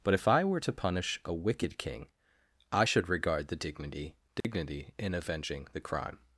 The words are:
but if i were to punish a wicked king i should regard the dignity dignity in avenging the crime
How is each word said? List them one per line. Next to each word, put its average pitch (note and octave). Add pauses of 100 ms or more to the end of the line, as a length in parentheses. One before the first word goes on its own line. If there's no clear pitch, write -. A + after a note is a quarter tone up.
but G2
if F#2+
i C#3
were F#3+
to -
punish -
a E2+
wicked E2+
king - (640)
i G#2
should G#2
regard D#2+
the -
dignity D2 (200)
dignity D2+
in G2
avenging D2+
the -
crime - (180)